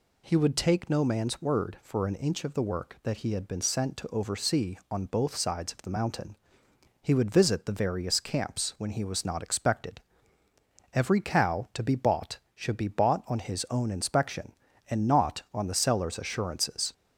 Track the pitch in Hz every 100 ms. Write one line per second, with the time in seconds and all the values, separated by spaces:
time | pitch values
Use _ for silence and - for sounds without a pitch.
0 | _ _ - 165 151 143 - 175 - 151
1 | 135 113 117 - 143 127 95 - - 110
2 | 98 101 143 175 147 147 107 90 - -
3 | 113 104 117 104 95 90 - - 131 -
4 | - 110 101 101 - 156 95 92 _ 101
5 | 95 107 139 - - 85 87 - - 98
6 | 113 - 107 104 _ _ _ _ _ _
7 | - 135 110 170 180 95 - 101 98 90
8 | 90 - - 147 - - - - 107 104
9 | 98 95 92 85 - - - - - -
10 | _ _ _ _ _ _ _ _ _ 127
11 | 127 202 - 175 95 85 - - 113 131
12 | 120 85 - - _ _ - 104 104 -
13 | 107 175 - 117 - 92 - 123 117 92
14 | - 139 - - - _ _ _ - 113
15 | 110 143 78 - - 107 95 92 - 110
16 | 85 - 92 - 95 82 - - - -
17 | _